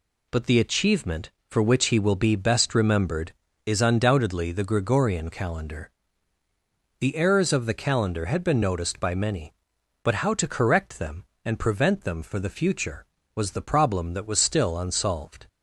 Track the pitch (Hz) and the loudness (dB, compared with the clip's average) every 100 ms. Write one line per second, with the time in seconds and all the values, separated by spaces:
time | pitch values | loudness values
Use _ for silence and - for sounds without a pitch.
0 | _ _ _ 123 - 120 104 - 202 202 | _ _ _ -4 4 4 4 0 2 2
1 | - 80 - _ _ 117 107 127 - 113 | -2 -8 -10 _ _ 0 4 2 4 2
2 | 101 95 113 107 104 113 - 117 107 104 | 2 2 2 2 0 0 2 2 4 2
3 | 90 80 82 _ _ _ - 104 117 117 | 2 -2 -6 _ _ _ -4 0 2 4
4 | 123 139 110 90 85 90 98 107 95 135 | 4 4 2 -2 -4 -4 -2 -2 2 0
5 | 127 87 80 - 92 80 78 78 - _ | 2 -2 -6 -6 -6 -6 -8 -12 -14 _
6 | _ _ _ _ _ _ _ _ _ _ | _ _ _ _ _ _ _ _ _ _
7 | 131 156 175 196 185 143 113 107 - 135 | -2 0 2 2 2 0 0 -4 0 0
8 | 98 85 82 170 175 131 98 90 87 - | 0 -2 -2 -2 2 2 2 0 -4 -4
9 | 92 90 104 92 76 _ _ _ _ _ | -2 -2 -2 -4 -10 _ _ _ _ _
10 | 117 104 185 220 160 - 120 180 - - | -2 0 -2 -2 -4 0 2 2 -2 -10
11 | 73 82 - _ 110 113 113 101 151 202 | -10 -10 -16 _ -6 -2 -2 2 0 0
12 | - 82 78 101 98 - 175 - - 76 | -4 -6 -6 -6 -6 -2 -2 -2 -6 -8
13 | _ _ _ - 101 110 - 147 147 95 | _ _ _ -6 -4 -4 0 2 2 0
14 | 85 90 107 107 - 165 104 82 90 - | -2 -6 -4 0 0 2 0 -2 -4 -2
15 | 104 85 71 - - _ | -2 -4 -8 -18 -20 _